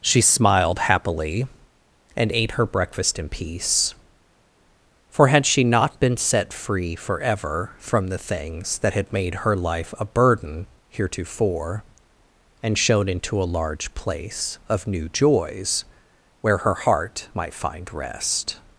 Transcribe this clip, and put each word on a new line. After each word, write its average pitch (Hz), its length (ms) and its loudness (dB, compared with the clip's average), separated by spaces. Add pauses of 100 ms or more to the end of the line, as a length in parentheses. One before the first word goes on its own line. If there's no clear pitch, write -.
She - 180 4
smiled 98 600 4
happily, 85 680 0 (680)
and 110 160 2
ate 113 220 0
her 117 140 2
breakfast - 540 -2
in 78 100 -6
peace, - 680 -4 (1120)
for 143 200 6
had 143 180 4
she - 160 2
not 120 360 2
been 123 180 2
set - 360 0
free 87 420 -4
forever 90 840 -4
from 98 300 0
the 92 100 -4
things 80 600 -6
that 104 140 0
had 98 180 -2
made 92 240 -2
her 101 220 0
life 85 420 -4
a 107 60 -4
burden 104 640 2 (220)
heretofore, 90 960 -2 (760)
and 110 160 0
shown 101 320 2
into 95 320 -2
a 92 40 0
large 82 500 -4
place - 640 -8 (100)
of 104 180 -2
new 85 220 -4
joys 101 760 0 (560)
where 104 180 4
her 98 160 2
heart - 580 0
might 85 220 -6
find 82 380 -8
rest? - 640 -6 (220)